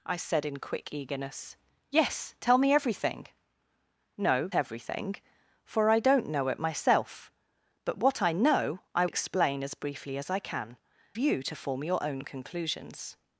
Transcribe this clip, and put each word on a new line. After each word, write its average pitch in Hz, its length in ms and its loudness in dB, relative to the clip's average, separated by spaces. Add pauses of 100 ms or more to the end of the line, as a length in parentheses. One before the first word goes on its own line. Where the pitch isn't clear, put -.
I 175 120 -4
said 156 280 0
in 139 120 -4
quick - 360 -8
eagerness. 139 640 -8 (320)
"Yes, - 500 0
tell 247 180 6
me 277 160 4
everything." 220 540 0 (880)
"No, 165 380 2
everything, 143 600 -2 (480)
for 214 240 2
I 226 120 6
don't 262 260 4
know 139 220 0
it 123 100 0
myself. 160 720 2 (540)
But 180 140 -2
what 233 240 2
I 170 100 4
know 175 480 2 (140)
I 180 120 4
explain 143 580 0
as 139 100 -6
briefly 139 440 -6
as 139 120 -6
I 190 100 0
can, 117 380 -6 (400)
you 226 260 2
to 151 120 -6
form 135 280 -4
your 175 200 0
own 135 200 -4
conclusions. 156 920 -8 (240)